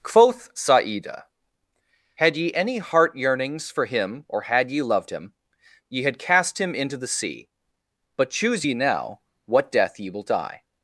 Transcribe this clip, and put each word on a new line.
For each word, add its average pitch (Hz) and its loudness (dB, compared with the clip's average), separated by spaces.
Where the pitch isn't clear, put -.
Quoth 240 4
Sa'idah, 107 0
'Had 160 2
ye 170 -2
any 226 -2
heart 165 2
yearnings 131 -2
for 135 -2
him 110 -4
or 104 -4
had 127 0
ye 143 -2
loved 110 0
him, 87 -12
ye 127 -6
had 139 -2
cast 180 0
him 180 -2
into 139 -4
the 123 -10
sea; 73 -8
but 131 0
choose 214 -2
ye 139 0
now 110 -2
what 131 2
death 101 0
ye 95 -10
will 101 -12
die.' 87 -4